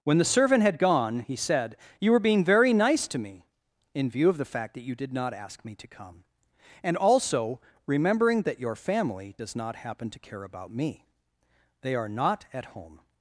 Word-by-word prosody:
When 150 Hz, +2 st, +3 dB
the 170 Hz, -, +4 dB
servant 265 Hz, +1 st, +5 dB
had 205 Hz, -1 st, +2 dB
gone, 120 Hz, -11 st, +2 dB
he 130 Hz, +2 st, -8 dB
said: 115 Hz, -1 st, -2 dB, 0.2 s
"You 210 Hz, +3 st, +3 dB
were 240 Hz, -, +7 dB
being 215 Hz, -4 st, +3 dB
very 230 Hz, +7 st, +6 dB
nice 235 Hz, +8 st, +3 dB
to 140 Hz, -, -5 dB
me, 95 Hz, -5 st, -12 dB, 0.5 s
in 135 Hz, -2 st, -2 dB
view 145 Hz, +10 st, +3 dB
of 190 Hz, -, +1 dB
the 140 Hz, -, -4 dB
fact 110 Hz, -2 st, -8 dB
that 125 Hz, -, -13 dB
you 130 Hz, 0 st, -8 dB
did 135 Hz, 0 st, -9 dB
not 125 Hz, -1 st, -4 dB
ask 100 Hz, +2 st, -15 dB
me 110 Hz, -2 st, -13 dB
to -, -, -19 dB
come. 90 Hz, -3 st, -20 dB, 0.6 s
And 170 Hz, -, -1 dB
also 195 Hz, -, +2 dB, 0.3 s
remembering 210 Hz, +10 st, +2 dB
that -, -, -4 dB
your 115 Hz, -3 st, -5 dB
family 105 Hz, -, -4 dB
does 115 Hz, -1 st, -11 dB
not 115 Hz, -1 st, -7 dB
happen 115 Hz, -1 st, -10 dB
to -, -, -16 dB
care 105 Hz, -6 st, -14 dB
about 95 Hz, 0 st, -15 dB
me." 135 Hz, +3 st, -7 dB, 0.7 s
"They 130 Hz, 0 st, -4 dB
are 115 Hz, -3 st, -4 dB
not 135 Hz, -, -2 dB
at 130 Hz, -2 st, -9 dB
home." 80 Hz, -3 st, -19 dB
130 Hz, 205 wpm, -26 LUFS, -, 0.7 s, were